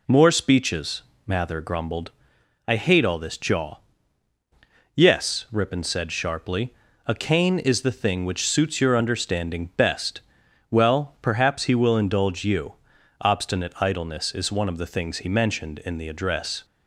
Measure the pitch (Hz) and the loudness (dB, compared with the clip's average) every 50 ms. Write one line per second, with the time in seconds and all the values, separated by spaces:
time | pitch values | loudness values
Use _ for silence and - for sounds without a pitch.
0 | _ - 127 139 156 170 160 - - - 135 127 131 - 90 80 73 - - - | _ 4 6 8 8 6 6 2 2 4 4 4 4 0 -4 -4 -6 -8 -10 -12
1 | - _ _ _ _ - 95 90 87 82 85 80 78 - 87 82 82 82 82 85 | -14 _ _ _ _ -2 -2 -2 -2 -2 -6 -8 -6 -4 -4 -4 -4 -4 -6 -6
2 | - - _ _ _ _ _ _ _ _ _ _ _ - 117 110 - 151 185 170 | -8 -10 _ _ _ _ _ _ _ _ _ _ _ -2 -2 -2 2 4 4 4
3 | 123 95 85 80 80 80 - - - - 104 85 78 73 - - _ _ _ _ | 4 2 0 -2 -6 -8 -10 -8 -2 0 0 0 0 -6 -12 -18 _ _ _ _
4 | _ _ _ _ _ _ _ _ _ _ _ _ - _ _ _ _ _ _ - | _ _ _ _ _ _ _ _ _ _ _ _ -20 _ _ _ _ _ _ 6
5 | 165 180 98 - - - - - - _ 113 104 95 - - 90 82 - - 92 | 6 6 6 4 -2 -6 -6 -6 -8 _ -4 -4 -2 -2 -4 -6 -4 -4 -4 -4
6 | 85 80 - - - 87 82 82 - - 90 95 120 123 _ _ _ _ _ _ | -4 -4 -6 -6 -4 -4 -4 -6 -6 -4 -4 -2 -4 -4 _ _ _ _ _ _
7 | _ - 110 - - - 156 170 180 180 185 175 - 135 123 - - 131 - - | _ -4 -4 -4 0 0 2 2 4 2 0 0 2 0 0 2 0 -4 -4 0
8 | - 107 90 90 90 90 90 - - - - - 156 156 - - 139 131 123 117 | -2 -2 0 0 -2 -4 -4 -2 -2 0 2 2 0 0 0 0 2 2 4 2
9 | 117 113 120 - - - 95 85 85 82 85 85 85 87 _ - 123 95 - - | 2 0 -2 -4 -2 -4 -4 -4 -2 -4 -4 -6 -8 -6 _ 2 2 2 2 -2
10 | - - - - _ _ _ _ _ _ _ _ _ _ 113 113 113 117 127 143 | -6 -8 -10 -10 _ _ _ _ _ _ _ _ _ _ 4 4 4 6 4 2
11 | 147 139 _ _ - 123 107 117 131 135 139 - - - 127 120 123 117 113 110 | -2 -6 _ _ -4 -2 2 2 2 2 2 0 0 0 2 4 4 4 4 2
12 | 107 95 101 98 98 98 87 85 - 104 101 85 71 - - _ _ _ _ _ | 2 2 2 2 0 0 -2 -2 -2 0 0 0 -2 -8 -14 _ _ _ _ _
13 | _ _ _ _ - 104 101 101 - - 101 92 90 85 - - 98 98 95 87 | _ _ _ _ 2 2 2 2 0 -4 -4 -4 -4 -6 -4 -2 0 0 0 -2
14 | 82 82 78 76 - - - 90 90 - 104 104 104 95 85 80 85 - - 95 | -6 -6 -6 -6 -6 -6 -4 -4 -4 -2 -2 -2 -2 -2 -2 -6 -8 -6 -4 -6
15 | 85 85 82 - - 90 98 113 113 107 - - 92 80 76 - - 90 85 80 | -6 -4 -8 -8 -6 -2 0 2 2 0 0 -4 -8 -10 -12 -10 -8 -8 -8 -6
16 | 80 80 78 78 95 92 82 76 - - - - - _ _ _ _ | -8 -10 -8 -4 -2 -2 -2 -4 -4 -8 -10 -10 -12 _ _ _ _